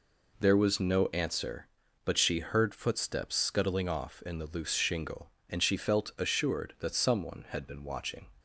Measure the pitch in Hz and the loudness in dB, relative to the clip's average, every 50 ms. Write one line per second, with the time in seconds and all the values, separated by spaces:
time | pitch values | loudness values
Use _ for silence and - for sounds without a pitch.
0 | _ _ _ _ _ _ _ - - 98 101 101 104 101 - - 95 90 92 95 | _ _ _ _ _ _ _ 2 6 6 6 8 6 4 2 2 2 2 4 4
1 | 95 - - 87 85 78 - - - 60 58 64 - _ _ _ _ _ _ _ | 2 2 2 -2 -2 -2 -2 -4 -4 -6 -8 -10 -14 _ _ _ _ _ _ _
2 | _ - - - - - 87 82 80 - - 110 113 107 - - - 120 113 - | _ 0 2 4 4 4 2 0 -2 0 2 2 2 2 -2 -4 -2 -2 -2 -2
3 | - - - 110 - - - - - - - 104 95 95 90 95 92 90 82 73 | -4 -4 -4 -6 -4 -2 -2 -2 -2 0 0 0 0 2 0 0 0 0 -2 -2
4 | 65 - - - - 87 85 80 78 78 82 85 78 - - - - - 90 82 | -4 -6 -10 -12 -8 -6 -4 -4 -6 -4 -4 -6 -4 -2 0 0 0 0 0 -2
5 | 78 71 - - - - _ _ _ - 90 90 - - 101 95 - - 107 107 | -2 -4 -8 -10 -12 -18 _ _ _ -6 -2 0 0 0 0 0 2 2 2 2
6 | - - - - - - - - - 139 90 76 80 - - _ - 82 - - | 0 -2 -6 -4 -2 0 0 0 0 0 0 -2 -4 -8 -10 _ -6 -2 0 2
7 | - 127 120 104 85 - - - - - - 76 71 - 71 71 71 71 67 65 | 2 4 2 2 0 -6 -8 -12 -10 -8 -8 -8 -6 -8 -12 -10 -8 -8 -8 -6
8 | - - - - - - - - | -6 -8 -8 -10 -14 -18 -20 -20